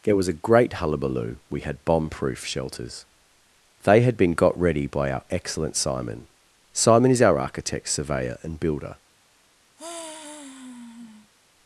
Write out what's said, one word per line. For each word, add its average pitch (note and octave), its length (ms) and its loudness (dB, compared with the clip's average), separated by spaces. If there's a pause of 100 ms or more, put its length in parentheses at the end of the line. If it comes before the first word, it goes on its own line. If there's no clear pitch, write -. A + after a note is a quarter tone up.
There G#2 120 4
was F#2+ 120 0
a F2+ 60 -2
great A2+ 400 4
hullabaloo. C2+ 640 -2 (140)
We D2 100 -4
had C#2+ 240 -10
bomb D#2+ 240 2
proof - 340 -6
shelters. C2 600 -8 (800)
They G#2+ 180 6
had A#2+ 160 0
been F2 160 2
got F2 260 2
ready D#2 280 0
by C#2 240 -4
our B1+ 180 -6
excellent D#2+ 460 -6
Simon. B1 520 -6 (460)
Simon A#2+ 380 6
is B2 100 4
our F#2+ 160 6
architect, - 520 -6
surveyor C2 520 -4
and D#2 180 -10
builder. D2 380 -4 (2750)